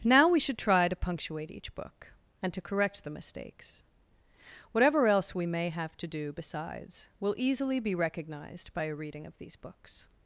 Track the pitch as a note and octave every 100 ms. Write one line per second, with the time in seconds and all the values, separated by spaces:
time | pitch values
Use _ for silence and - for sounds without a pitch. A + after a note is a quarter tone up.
0 | A3+ C4 E4 F4 - A#3+ - F#3 F3 F3+
1 | F#3 F3 - D#3 D#3 - - - - _
2 | - - _ _ F#3 F3+ - G3 G3+ -
3 | - D3+ D#3+ - - - - - _ _
4 | _ _ _ _ - - - A3 C4+ D4+
5 | A#3 G3+ - F#3 F3 E3+ E3+ E3 D#3+ -
6 | E3 D#3 D3 D3+ D#3 D#3 E3 - - -
7 | - _ G3 - B3+ C4+ C4+ C4 G#3+ F3
8 | E3 E3+ D#3+ D3 D3+ - - - D#3 D3+
9 | D3+ D3 D#3 - E3+ - - - - -
10 | - _